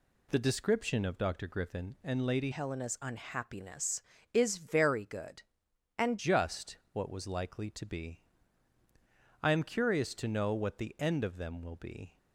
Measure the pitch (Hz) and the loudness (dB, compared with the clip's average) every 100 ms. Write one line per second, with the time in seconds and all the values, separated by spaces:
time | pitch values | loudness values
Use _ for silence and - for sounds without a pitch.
0 | _ _ _ 135 127 - - 220 - 117 | _ _ _ 2 2 2 0 0 2 0
1 | 95 87 98 90 95 98 87 87 92 - | 0 2 0 0 -4 -2 -2 -4 -6 -8
2 | 160 127 127 131 135 143 139 131 123 - | -2 0 2 2 0 -4 -4 -4 -4 -6
3 | 131 113 - 135 120 101 92 147 - - | -6 -8 -6 -6 -6 -10 -10 -6 -4 -4
4 | _ - _ 226 240 190 160 156 156 123 | _ -20 _ 4 4 0 2 6 6 4
5 | 101 101 80 - _ _ _ _ _ - | -2 -8 -10 -14 _ _ _ _ _ 0
6 | 233 214 - 165 85 - - - _ 107 | 0 2 4 4 4 -2 -12 -16 _ -4
7 | 95 95 95 90 92 - 107 - 104 85 | -4 -6 -4 -2 -2 -4 -8 -8 -8 -6
8 | 82 82 _ _ _ _ _ _ _ _ | -6 -12 _ _ _ _ _ _ _ _
9 | _ _ _ _ 151 156 156 - 240 175 | _ _ _ _ 4 4 2 2 4 4
10 | 120 - 117 107 104 110 104 - 110 - | 2 -2 0 2 2 2 0 -2 -8 -2
11 | 151 165 104 90 85 85 85 85 - - | 0 2 0 -2 -6 -6 -8 -8 -10 -10
12 | 95 _ _ | -12 _ _